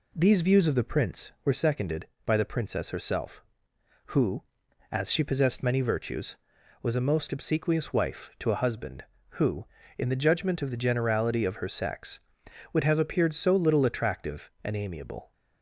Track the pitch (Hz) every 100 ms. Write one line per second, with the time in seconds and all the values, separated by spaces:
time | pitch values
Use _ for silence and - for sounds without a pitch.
0 | _ - 180 202 170 196 165 127 113 151
1 | 104 - - _ - 127 160 143 92 78
2 | - _ - 110 107 - 104 87 82 87
3 | - 90 53 - _ _ _ _ _ _
4 | - 143 110 110 _ _ _ _ _ 101
5 | 98 - 147 135 131 - 127 131 123 87
6 | - 62 - - _ _ _ _ 120 120
7 | 131 156 - 139 - 156 - 165 - 117
8 | 80 - - _ 113 101 123 113 69 67
9 | - _ _ - 143 80 - _ - -
10 | 123 131 151 165 185 175 135 120 123 120
11 | 117 110 117 117 98 101 92 - 90 -
12 | - - _ _ - - - 160 147 156
13 | 156 - 165 151 190 190 160 151 127 -
14 | 113 87 76 76 - _ - 104 101 80
15 | 69 - - _ _ _